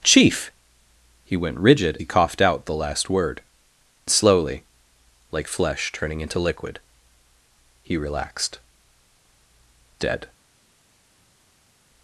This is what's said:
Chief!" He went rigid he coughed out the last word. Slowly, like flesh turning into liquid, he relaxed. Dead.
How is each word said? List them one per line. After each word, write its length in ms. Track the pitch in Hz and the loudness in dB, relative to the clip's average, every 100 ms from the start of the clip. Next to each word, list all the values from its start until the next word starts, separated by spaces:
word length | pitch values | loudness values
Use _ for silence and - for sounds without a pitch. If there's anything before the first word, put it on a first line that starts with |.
Chief!" 480 | - 269 196 - - _ _ _ _ _ _ _ | 6 6 6 2 -10 _ _ _ _ _ _ _
He 120 | _ 90 | _ -4
went 220 | 85 64 | -4 2
rigid 380 | 104 143 87 - | 4 4 2 -4
he 80 | |
coughed 360 | - 92 82 - | 0 2 2 4
out 240 | 95 73 | 2 2
the 100 | - | -4
last 340 | 78 76 76 - | -4 -4 -6 -2
word. 320 | 95 80 - _ _ _ _ _ _ - | 0 -2 -6 _ _ _ _ _ _ -2
Slowly, 560 | - 107 95 73 67 _ _ _ _ _ _ _ | 2 6 4 2 -6 _ _ _ _ _ _ _
like 160 | 80 73 | -8 -6
flesh 440 | - 82 71 - | -2 -2 -2 -8
turning 280 | - 78 78 | -6 -8 -6
into 180 | 78 92 | -6 -2
liquid, 400 | 87 80 - - _ _ _ _ _ _ _ _ _ _ | -2 -4 -12 -16 _ _ _ _ _ _ _ _ _ _
he 140 | - 85 | -6 -4
relaxed. 640 | 73 71 - - - - _ _ _ _ _ _ _ _ _ _ _ _ _ _ | -4 -6 -8 -8 -8 -8 _ _ _ _ _ _ _ _ _ _ _ _ _ _
Dead. 320 | 58 62 - _ _ _ _ _ _ _ _ _ _ _ _ _ _ _ _ _ | -4 -4 -10 _ _ _ _ _ _ _ _ _ _ _ _ _ _ _ _ _